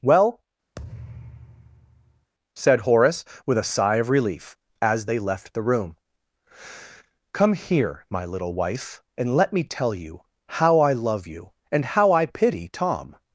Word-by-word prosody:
Well," 225 +5 +5 2.1
said - - +4
Horace, 125 +7 +4 0.2
with 130 -5 +1
a - - -2
sigh 105 +2 +1
of 115 +1 -1
relief, 115 - -1 0.2
as 110 -1 +1
they 115 +2 -2
left 95 -2 -6
the 115 - -4
room." 110 -8 -1 1.4
Come 205 +1 +4
here, 170 -5 -2
my 90 -1 -6
little 90 -1 -7
wife, 90 -2 -6
and 125 +2 -1
let 195 +2 +3
me 180 -3 0
tell 125 -6 -3
you 85 -1 -13 0.2
how 165 0 +4
I 145 -2 +5
love 110 -7 -3
you, 85 +3 -15 0.2
and 145 0 0
how 200 +7 +4
I 165 -1 +3
pity 220 - -1
Tom." - - -5
115 Hz, 145 wpm, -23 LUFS, 95-160 Hz, 2.1 s, Well